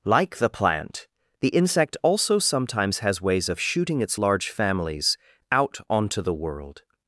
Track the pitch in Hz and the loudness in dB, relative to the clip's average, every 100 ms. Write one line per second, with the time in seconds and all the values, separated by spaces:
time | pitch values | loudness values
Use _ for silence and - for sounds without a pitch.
0 | 98 117 180 - 117 - 98 78 - - | 4 2 2 0 -2 2 0 0 -6 -14
1 | - _ _ _ 135 175 180 175 156 - | -18 _ _ _ 0 2 2 2 0 0
2 | 156 202 - 208 - 135 123 110 98 - | 2 2 2 2 2 0 -2 0 0 0
3 | 104 92 95 92 90 87 - 175 175 147 | -2 0 2 0 0 -4 -2 -2 -2 0
4 | 110 - 101 101 - - 101 95 82 76 | -2 0 2 2 -2 -2 0 0 -2 -2
5 | - - _ _ _ 127 143 - - 107 | -4 -4 _ _ _ 0 0 -6 -2 -2
6 | 104 - 90 80 80 73 71 71 _ _ | 0 -2 -4 -4 -6 -8 -12 -18 _ _